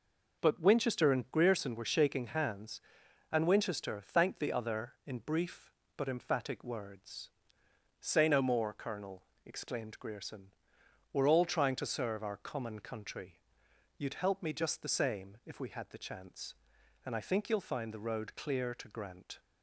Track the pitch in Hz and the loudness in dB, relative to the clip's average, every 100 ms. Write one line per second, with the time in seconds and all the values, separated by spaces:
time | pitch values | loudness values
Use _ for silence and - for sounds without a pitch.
0 | _ _ _ _ 160 160 165 226 233 - | _ _ _ _ 2 6 6 6 4 4
1 | 151 131 113 156 175 190 139 117 117 - | 4 4 2 4 4 4 0 -4 -2 4
2 | 143 135 120 160 139 98 107 - _ - | 4 2 -4 -2 -2 -4 -10 -14 _ -20
3 | _ _ _ 156 165 202 196 160 - 104 | _ _ _ 0 4 4 4 -4 -4 -6
4 | - 170 180 - 147 127 113 110 123 _ | 2 4 4 0 0 0 0 -2 -4 _
5 | - 123 - 160 175 - - _ _ - | -8 -8 -2 -2 -2 -6 -20 _ _ -6
6 | 139 123 - 131 - 120 120 117 101 98 | -4 -4 -2 -2 -2 -8 -6 -8 -8 -16
7 | - - - _ _ _ _ _ _ _ | -16 -16 -16 _ _ _ _ _ _ _
8 | - 160 156 143 131 120 107 - 120 104 | 2 4 6 6 4 2 0 -4 -8 -6
9 | 98 95 _ _ - - - 120 113 - | -8 -12 _ _ -14 -12 -6 -6 -8 -10
10 | 117 107 - 101 98 _ _ _ _ _ | -10 -8 -10 -14 -16 _ _ _ _ _
11 | _ 143 139 160 170 - 139 131 139 - | _ 2 6 6 4 2 2 0 -4 -2
12 | 120 110 104 101 - 143 120 107 - 117 | -2 -2 -4 -6 -6 -6 -6 -8 -8 -10
13 | 104 110 90 _ _ _ _ _ _ _ | -8 -10 -12 _ _ _ _ _ _ _
14 | 143 - 185 196 165 143 165 - 147 - | -6 -2 0 0 -4 -2 -2 -2 -4 0
15 | 139 104 98 98 - - 127 - 110 - | 0 0 -8 -16 -16 -8 -6 -6 -10 -12
16 | - 95 95 - - - _ _ _ _ | -10 -10 -10 -12 -14 -14 _ _ _ _
17 | 131 113 - 196 - 220 - 131 113 107 | -6 -6 0 -2 0 -2 0 -2 -2 -4
18 | 113 110 107 - - 131 123 117 - 117 | -2 -2 -4 -8 -2 0 -2 -6 -8 -8
19 | 101 90 - - _ _ | -8 -10 -16 -18 _ _